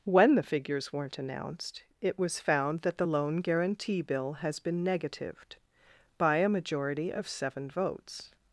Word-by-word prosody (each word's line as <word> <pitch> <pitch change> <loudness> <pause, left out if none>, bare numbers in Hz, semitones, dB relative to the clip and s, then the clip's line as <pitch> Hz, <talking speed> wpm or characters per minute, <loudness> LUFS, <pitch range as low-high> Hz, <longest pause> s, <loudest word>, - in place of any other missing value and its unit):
When 195 +7 +9
the 260 - +5
figures 140 -2 -2
weren't 145 -1 -6
announced, 140 +6 -7 0.2
it 185 -2 0
was 180 -3 0
found 150 +1 +2
that 175 -1 -1
the 180 - +2
Loan 155 0 +1
Guarantee 180 +3 0
Bill 135 -2 -3
has 155 -1 -4
been 175 +1 -2
negatived 175 -6 -4 0.6
by 155 -2 +5
a 190 +4 +5
majority 155 -5 -1
of 210 -2 -5
seven 135 0 -5
votes. 180 +5 -5
165 Hz, 155 wpm, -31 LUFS, 145-180 Hz, 0.6 s, When